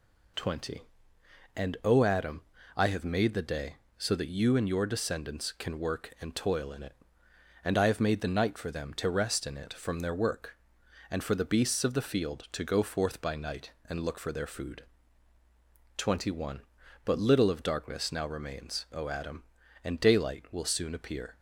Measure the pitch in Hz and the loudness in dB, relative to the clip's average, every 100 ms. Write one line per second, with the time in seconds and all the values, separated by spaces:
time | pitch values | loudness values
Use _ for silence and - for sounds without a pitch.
0 | _ _ _ - - 78 - - - - | _ _ _ -4 -4 -4 -6 -12 -14 -20
1 | - _ _ - - - 95 87 104 127 | -20 _ _ -20 -14 -4 -2 0 4 6
2 | 110 95 85 78 _ - - - 98 92 | 6 4 -2 -10 _ -20 -10 2 2 2
3 | 85 85 113 101 78 76 71 - _ _ | 0 2 2 2 -2 -4 -4 -10 _ _
4 | - 92 76 92 117 127 101 92 104 113 | 0 0 0 2 4 4 4 2 0 -2
5 | - 85 73 73 - - - 80 80 80 | -2 -4 -4 -6 -8 -6 -6 -2 -2 -4
6 | - - 82 - 98 85 69 71 71 _ | -8 -10 -10 -4 0 0 -2 -10 -12 _
7 | _ _ _ - - - 87 98 104 104 | _ _ _ -20 -20 -6 0 4 4 4
8 | 107 107 95 95 117 - 87 78 73 - | 2 2 2 2 0 -2 -8 -6 -8 -2
9 | 95 90 110 - - 69 - - - 87 | 0 2 0 -2 -4 -10 -10 -8 -4 -2
10 | 85 87 110 - - - _ _ _ - | -2 0 0 -2 -12 -18 _ _ _ -20
11 | - 90 - 95 90 107 123 - 131 127 | -6 -4 0 0 4 4 4 2 0 0
12 | - 98 78 73 - - 85 98 104 - | -2 -2 -2 -6 -10 -8 2 2 2 0
13 | 95 - 82 78 76 71 - _ - 85 | 0 0 -4 -4 -6 -8 -12 _ -8 -4
14 | 82 - - 76 71 - 67 58 - _ | -2 -4 -6 -4 -6 -6 -8 -8 -18 _
15 | _ _ _ _ _ _ _ _ - - | _ _ _ _ _ _ _ _ -12 -4
16 | - 92 104 82 73 69 - _ - - | 0 0 0 -4 -6 -6 -14 _ -20 -6
17 | - 101 107 135 104 82 90 76 - 71 | 0 2 6 6 6 4 -2 -2 -4 -6
18 | - 80 76 76 71 67 65 - - 80 | -4 -4 -4 -6 -8 -10 -8 -8 -6 -6
19 | 71 71 73 78 - _ - - 87 85 | -4 -4 -6 -10 -16 _ -20 -10 -6 4
20 | 113 113 73 65 - 87 78 - 82 80 | 6 6 2 -4 -8 -6 -2 -2 -2 -6
21 | - 71 64 - | -6 -8 -8 -12